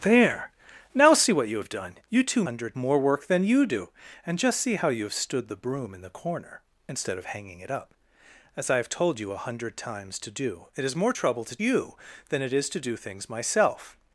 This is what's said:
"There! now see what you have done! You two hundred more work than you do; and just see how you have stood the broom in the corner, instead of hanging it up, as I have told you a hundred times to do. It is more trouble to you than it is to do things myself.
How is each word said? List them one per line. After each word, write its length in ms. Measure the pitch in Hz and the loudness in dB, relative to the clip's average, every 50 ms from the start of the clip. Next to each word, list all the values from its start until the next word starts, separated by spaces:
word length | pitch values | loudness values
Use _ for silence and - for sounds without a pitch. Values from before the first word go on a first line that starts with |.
"There! 500 | - 196 226 247 233 156 117 - - - _ _ - - - - - _ _ | 6 6 8 8 6 6 2 -2 -8 -12 _ _ -20 -20 -20 -20 -20 _ _
now 180 | 254 285 311 311 | 8 8 8 8
see 180 | - - - | 8 6 4
what 160 | 202 147 120 | 4 2 2
you 100 | 107 113 | 0 -2
have 120 | 107 98 - | -6 -6 -6
done! 300 | - 101 92 90 92 - _ _ | -8 -8 -8 -10 -14 -18 _ _
You 140 | 214 254 262 | 2 2 2
two 200 | - - 247 190 | 2 0 -2 -2
hundred 300 | 139 120 117 117 113 - | -2 -4 -6 -8 -8 -6
more 240 | 131 127 131 143 143 | -4 0 2 2 4
work 300 | 135 139 139 143 - - | 4 4 2 2 0 0
than 160 | 185 180 190 | 2 2 4
you 200 | 208 247 277 285 | 4 4 4 4
do; 260 | 208 123 101 90 - _ - - - - - _ | 2 0 -4 -4 -8 _ -20 -20 -20 -20 -12 _
and 140 | 170 170 170 | -6 -2 0
just 180 | - 262 233 - | 2 0 0 0
see 160 | - 254 220 | -2 -2 -2
how 140 | 170 - 156 | 0 0 0
you 160 | 127 113 104 | 0 0 -2
have 80 | 104 | -4
stood 340 | - - - - - 127 - | -4 -6 -6 -2 -2 -4 -4
the 80 | - 101 | -4 -10
broom 400 | 95 - 123 135 139 127 101 95 | -8 -6 -6 -4 -4 -6 -10 -12
in 60 | 90 | -14
the 100 | 92 90 | -16 -16
corner, 520 | - - - 170 170 139 113 - - - _ _ _ _ _ - | -16 -8 -6 -6 -6 -6 -8 -12 -20 -20 _ _ _ _ _ -10
instead 280 | 139 - - - 95 | -10 -6 -4 -4 -6
of 100 | 92 90 | -6 -6
hanging 340 | - - 104 101 98 87 90 | -10 -10 -10 -12 -14 -16 -16
it 100 | 92 101 | -8 -6
up, 240 | 135 123 - _ _ _ _ _ _ _ - - - - _ _ _ | -6 -8 -8 _ _ _ _ _ _ _ -20 -20 -20 -20 _ _ _
as 120 | - 120 - | -8 0 0
I 100 | 135 123 | 2 0
have 100 | 117 - | 0 -2
told 320 | - - 175 175 147 110 | -2 0 0 0 0 -2
you 100 | 107 98 | -6 -8
a 160 | 98 92 - | -8 -8 -8
hundred 300 | 127 120 117 117 113 - | -8 -8 -6 -8 -8 -10
times 420 | - - 127 110 101 98 95 95 - | -10 -12 -10 -10 -10 -12 -12 -12 -12
to 120 | - 110 | -12 -12
do. 360 | 101 - 139 120 90 85 - - _ | -8 -4 -4 -4 -4 -6 -14 -14 _
It 80 | - | -4
is 140 | 131 135 131 | -4 -4 -2
more 160 | 165 190 247 | 0 0 0
trouble 340 | 247 - - 139 117 117 113 | 0 0 0 0 0 -2 -6
to 120 | - 123 - | -10 -8 -4
you 340 | 208 247 262 165 85 - - - - - - - _ _ | -2 0 2 0 0 -2 -12 -20 -20 -20 -20 -20 _ _
than 100 | 160 139 | -4 -2
it 100 | 135 127 | -2 0
is 180 | 127 139 139 - | 0 0 0 -2
to 100 | - 180 | -6 -6
do 160 | 131 123 113 | -4 -4 -6
things 320 | 104 - 110 95 98 - - | -6 -8 -12 -12 -12 -12 -10
myself. 680 | 113 113 117 - - - 202 147 123 - - - - _ _ _ | -8 -6 -6 0 2 4 4 4 2 -4 -14 -20 -20 _ _ _